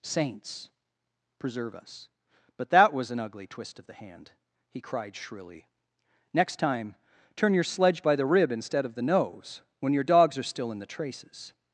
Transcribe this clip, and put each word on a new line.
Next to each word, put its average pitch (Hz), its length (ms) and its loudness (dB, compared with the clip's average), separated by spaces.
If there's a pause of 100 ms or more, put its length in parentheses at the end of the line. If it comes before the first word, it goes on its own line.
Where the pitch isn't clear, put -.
"Saints - 680 -6 (680)
preserve 117 360 -8
us, - 340 -20 (480)
but - 120 -8
that 185 240 8
was 127 180 -4
an 120 80 -4
ugly 104 280 -10
twist - 320 -14
of - 80 -20
the - 60 -20
hand!" 92 380 -18 (380)
he 127 120 -12
cried 107 340 -8
shrilly. 87 520 -14 (680)
"Next 180 240 2
time, 117 380 -2 (400)
turn 214 180 2
your 175 100 4
sledge 185 400 2
by 151 120 4
the 139 100 0
rib 160 260 4
instead 127 340 -2
of 117 100 -10
the 123 80 -6
nose, 127 600 -2 (180)
when 135 120 0
your 139 120 2
dogs 170 340 6
are 131 40 -6
still 120 300 -6
in 104 60 -8
the 101 80 -10
traces!" - 680 -12 (220)